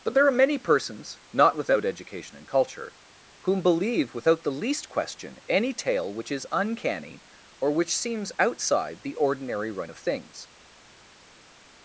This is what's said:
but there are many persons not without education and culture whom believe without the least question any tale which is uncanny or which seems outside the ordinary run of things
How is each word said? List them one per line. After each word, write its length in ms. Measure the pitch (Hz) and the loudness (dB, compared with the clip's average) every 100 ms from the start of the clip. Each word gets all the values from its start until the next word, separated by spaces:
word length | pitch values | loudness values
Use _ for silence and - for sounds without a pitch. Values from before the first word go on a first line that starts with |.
but 120 | 220 | 2
there 100 | 254 | 4
are 120 | 285 247 | 4 6
many 200 | 277 285 | 4 2
persons 640 | - 143 - 107 - - - | 2 2 2 -12 -14 -18 -4
not 240 | 123 151 | 4 6
without 300 | 151 139 107 | 4 2 2
education 520 | 98 90 90 95 - 71 | 2 -4 -10 -12 -12 -18
and 100 | 78 | 0
culture 480 | 135 127 - - - - - - - | 2 2 -2 -14 -16 -20 -20 -20 -6
whom 200 | - 190 | -2 2
believe 540 | 175 165 208 220 131 | 4 2 2 0 -2
without 280 | 120 160 165 | 0 2 2
the 80 | 147 | 0
least 380 | 135 226 294 - | -4 -4 -4 -2
question 500 | - 87 - 78 64 - | -4 -4 -8 -14 -16 -2
any 260 | 180 247 | 0 0
tale 400 | 247 135 98 90 | -4 -2 0 -2
which 180 | 104 - | -6 -6
is 160 | 139 - | -6 -4
uncanny 720 | 165 208 226 - 92 76 - - - - - | -4 -2 -4 -4 -6 -10 -18 -20 -20 -20 -2
or 120 | 139 | 0
which 240 | 151 170 | 0 0
seems 360 | - 240 226 202 - | -2 -4 -4 -6 0
outside 640 | 208 - - 117 78 85 | 0 0 0 0 0 -8
the 120 | 139 | -10
ordinary 560 | - 139 139 131 104 110 | 0 0 0 -4 -4 -4
run 200 | 95 85 | -6 -8
of 100 | 85 | -6
things 520 | - 127 - - - - - - - - - - - - - - - - | -4 -4 -8 -20 -20 -20 -20 -20 -20 -20 -20 -20 -20 -20 -20 -20 -20 -20